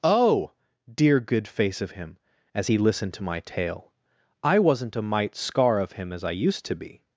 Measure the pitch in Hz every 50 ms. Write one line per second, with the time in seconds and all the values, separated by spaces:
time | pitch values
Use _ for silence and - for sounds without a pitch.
0 | - 165 202 233 247 220 156 107 78 - _ _ _ _ _ _ _ - 113 -
1 | 151 151 143 131 117 - 123 110 104 - - - 107 98 92 - 101 90 - 95
2 | 85 80 82 _ _ _ _ _ _ _ _ 107 95 - 113 104 107 110 107 -
3 | 107 95 - - 95 90 85 85 - - - - 90 85 85 - - _ _ _
4 | _ _ _ _ _ _ _ _ - 147 180 214 202 165 135 117 127 113 - 120
5 | 107 107 107 107 104 104 _ - - - - 139 127 123 110 101 95 - - -
6 | 92 90 90 87 92 85 85 92 120 190 196 - - - 95 - - - - _
7 | _ _ _